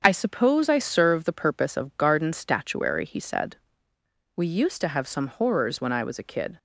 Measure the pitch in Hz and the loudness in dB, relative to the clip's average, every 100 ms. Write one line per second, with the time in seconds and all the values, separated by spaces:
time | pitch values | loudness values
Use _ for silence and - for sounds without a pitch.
0 | 196 185 208 - 247 294 311 294 - - | 4 2 -4 2 4 4 4 2 2 4
1 | 170 165 160 - 156 - 139 - 139 - | 4 4 -2 0 -2 0 -2 -2 -6 0
2 | 147 151 160 160 - 120 - - 64 78 | 2 4 0 -4 0 -2 0 -4 -2 -2
3 | 78 - - 50 - - _ _ _ _ | -6 -8 -4 -4 -4 -8 _ _ _ _
4 | _ _ _ - 175 175 330 - 170 143 | _ _ _ -4 -2 0 -2 0 -2 -2
5 | 135 - 135 - 240 180 117 - 127 123 | -4 -4 -6 -2 0 2 0 -2 -2 -2
6 | 120 120 - - - 175 | -4 -8 -8 -6 -6 -8